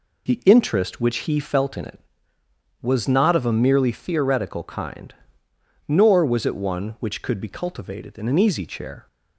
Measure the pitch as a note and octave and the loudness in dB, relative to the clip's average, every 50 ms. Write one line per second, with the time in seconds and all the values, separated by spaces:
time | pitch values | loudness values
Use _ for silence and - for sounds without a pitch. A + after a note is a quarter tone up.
0 | _ _ _ _ _ - B2 - _ F#3 A3 B3 - - - G2 F#2 - - - | _ _ _ _ _ -4 -4 2 _ 6 6 6 6 4 -2 -2 -2 -2 -4 -2
1 | A#2 A#2+ - - - - D3+ D3 - - - C3+ C#3 C#3 - - - - - - | -2 -2 -2 -2 -4 -2 -2 -2 -2 0 0 0 0 -2 -6 -8 -10 -10 -12 -18
2 | _ _ _ _ _ _ _ _ _ _ _ _ _ _ _ _ - A#2+ C3+ B2 | _ _ _ _ _ _ _ _ _ _ _ _ _ _ _ _ -2 0 0 0
3 | - C3+ C3 C3+ C#3+ E3 F3 D3+ A#2+ A#2+ A2 A2+ A#2+ C3 C#3 C#3 C3 B2 A#2 - | 2 2 2 4 4 4 2 2 2 2 2 2 4 4 4 4 2 0 -2 -4
4 | - - E3+ D#3 C#3 C3 C3+ A#2+ G2+ - - E2+ - - - G#2+ F2 C#2+ - - | -6 -4 -2 -2 0 0 0 -2 -2 -4 -6 -10 -10 -8 -8 -8 -8 -8 -10 -12
5 | - - - _ - _ _ _ _ _ _ _ _ _ _ _ _ - D3 F3 | -16 -18 -20 _ -20 _ _ _ _ _ _ _ _ _ _ _ _ 0 2 4
6 | G#3+ A3 G3 F3+ E3 B2+ A#2+ A#2 - C3 D2 D#2+ G2 G2 F2+ F2+ G2 G#2+ A2 _ | 6 6 6 4 4 2 0 0 0 -2 -4 -2 -4 -2 -2 -2 -4 -6 -8 _
7 | - G#2+ - - - - A#2+ F#2+ G#2 G2 - - F3 F3 - - F#2+ - G2 G2+ | -6 -6 -6 -6 -4 -4 -4 -4 -6 -10 -8 -8 -8 -6 -6 -8 -10 -10 -10 -10
8 | G2+ G#2 - - G#2 A#2 C3+ E3+ A3 A3 D#3 A2 E2+ E2 - - - C2+ C#2 - | -12 -14 -12 -6 -4 0 2 2 2 2 0 -2 -8 -8 -10 -10 -10 -10 -10 -14
9 | - _ _ _ _ _ _ | -18 _ _ _ _ _ _